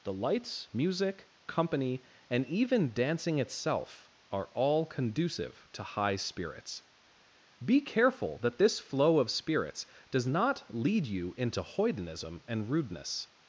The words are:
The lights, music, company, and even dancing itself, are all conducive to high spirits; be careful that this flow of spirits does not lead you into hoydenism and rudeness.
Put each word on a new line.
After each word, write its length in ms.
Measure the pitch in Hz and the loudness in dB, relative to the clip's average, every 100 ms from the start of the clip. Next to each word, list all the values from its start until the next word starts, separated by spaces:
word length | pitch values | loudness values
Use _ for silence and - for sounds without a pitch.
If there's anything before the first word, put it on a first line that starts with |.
The 100 | - | -4
lights, 600 | 95 120 226 240 - - | -2 0 0 -2 -10 -6
music, 560 | 110 170 180 196 196 - _ - | 0 0 2 -2 -4 -18 _ -4
company, 540 | - 165 143 131 127 - - _ | 0 0 0 0 -4 -8 -20 _
and 160 | 123 | 0
even 480 | 135 180 247 247 143 | 0 0 2 4 2
dancing 460 | 110 131 160 175 151 | 2 2 2 0 0
itself, 720 | 123 - 160 110 - - - _ _ | 0 -2 -2 -2 -2 -14 -20 _ _
are 160 | 98 - | -4 -4
all 320 | 120 135 156 | 0 2 2
conducive 840 | 160 - 123 107 170 - 62 - - | 0 -2 -2 0 -2 -2 -8 -8 -18
to 100 | - | -14
high 320 | 98 - 101 98 | -8 0 0 0
spirits; 680 | - - 82 - - - - _ _ _ _ _ _ _ | -4 -6 -8 -8 -14 -14 -16 _ _ _ _ _ _ _
be 180 | 127 277 | 2 2
careful 560 | 285 - 247 262 92 73 | 2 4 4 4 -4 0
that 200 | 117 - | -2 4
this 200 | 208 - | 2 2
flow 380 | - 135 151 160 | -4 4 6 6
of 120 | 113 | 2
spirits 560 | - - 151 76 - - - - | -2 0 0 -2 -8 -14 -18 -2
does 180 | 131 123 | 0 0
not 360 | 156 247 269 - | 0 0 -2 -6
lead 340 | 120 135 214 131 | -2 0 2 0
you 260 | 98 87 104 | -2 -4 -2
into 260 | 123 101 | -2 -2
hoydenism 840 | 87 - 226 139 85 80 82 85 - | -4 0 0 0 -6 -8 -10 -10 -4
and 220 | 113 104 | -4 0
rudeness. 600 | 156 123 82 - - - _ | -2 -2 -8 -8 -8 -10 _